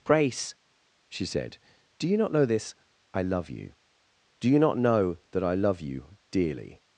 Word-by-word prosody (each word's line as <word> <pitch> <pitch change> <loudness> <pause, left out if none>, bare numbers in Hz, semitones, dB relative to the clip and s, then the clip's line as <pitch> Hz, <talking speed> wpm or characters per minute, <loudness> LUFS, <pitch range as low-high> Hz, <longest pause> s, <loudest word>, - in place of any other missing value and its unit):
"Grace," 150 -5 +2 0.5
she - - -5
said, - - -5 0.4
"do 155 - -2
you 205 +4 +3
not 220 -2 +2
know 150 -2 +5
this 110 -3 -2 0.4
I 95 - -1
love 90 -3 -2
you? 65 - -12 0.7
Do 120 - +1
you 145 +2 +7
not 155 -3 +4
know 110 -8 +3
that 95 - -2
I 90 0 +1
love 95 -2 +1
you 70 +6 -10
dearly?" 80 -10 -3
100 Hz, 170 wpm, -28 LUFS, 90-135 Hz, 0.7 s, you